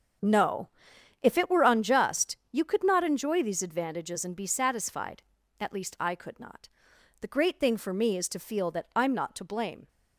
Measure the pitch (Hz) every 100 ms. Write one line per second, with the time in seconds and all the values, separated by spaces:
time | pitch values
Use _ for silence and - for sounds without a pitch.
0 | _ _ 202 214 180 - - _ - -
1 | _ _ 269 - 359 359 254 226 202 262
2 | 180 - - - _ 247 330 415 381 370
3 | 349 285 285 349 226 190 185 156 165 165
4 | 165 170 180 180 190 - 262 233 - -
5 | 90 - _ _ _ _ - 196 185 -
6 | 175 175 - - - - - _ _ _
7 | _ _ 214 277 349 - 262 220 202 185
8 | 226 185 180 180 - 214 175 165 - 220
9 | 262 233 139 - 185 208 208 - - _
10 | _